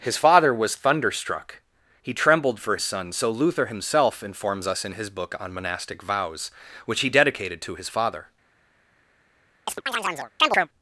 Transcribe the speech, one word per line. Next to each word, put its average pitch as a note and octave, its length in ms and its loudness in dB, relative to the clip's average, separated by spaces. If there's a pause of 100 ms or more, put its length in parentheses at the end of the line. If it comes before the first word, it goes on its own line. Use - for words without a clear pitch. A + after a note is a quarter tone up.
His - 160 -2
father D#3 340 8
was A2 240 0
thunderstruck. B2 840 -2 (400)
He B2+ 120 -8
trembled C#3+ 440 4
for G2+ 240 -2
son, F#2 300 -6
so A#2 180 -2
Luther C3+ 360 0
himself A2+ 580 0
informs G2 420 -4
us F#2+ 200 -2
in F#2+ 80 -8
his G#2 160 -8
book F#2 280 -8
on F#2 160 -10
Monastic F2+ 480 -8
Vows, F#2 480 -4 (360)
which A2+ 160 -4
he C3+ 80 -2
dedicated A2+ 540 2
to F#2 120 -10
his - 140 -12
father. G#2 420 -4 (2500)